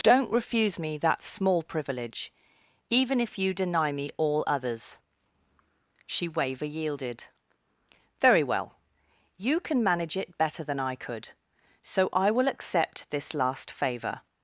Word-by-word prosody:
Don't 255 -2 +7
refuse 225 -4 +2
me 155 -2 -3
that 160 +2 +2
small 190 -3 +3
privilege, 135 -7 -5 0.6
even 260 +2 +4
if 235 -3 -2
you 190 0 +1
deny 175 -5 +1
me 140 0 -4
all 150 -1 +2
others.' 125 -6 -2 1.1
She 175 - -1
waver 150 -4 -2
yielded. 150 -5 -5 0.9
'Very - - +8
well. - - -3 0.6
You 265 - +1
can 290 -9 0
manage 175 -3 +1
it 180 -2 -5
better 160 0 0
than 145 -2 -3
I 130 -1 -2
could. 120 -3 -9 0.5
So 190 -1 +2
I 190 +3 +4
will 255 +4 +3
accept 175 -10 -1
this 145 +2 -3
last 130 -2 -1
favour.' 120 -3 -3
160 Hz, 135 wpm, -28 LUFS, 140-195 Hz, 1.1 s, Very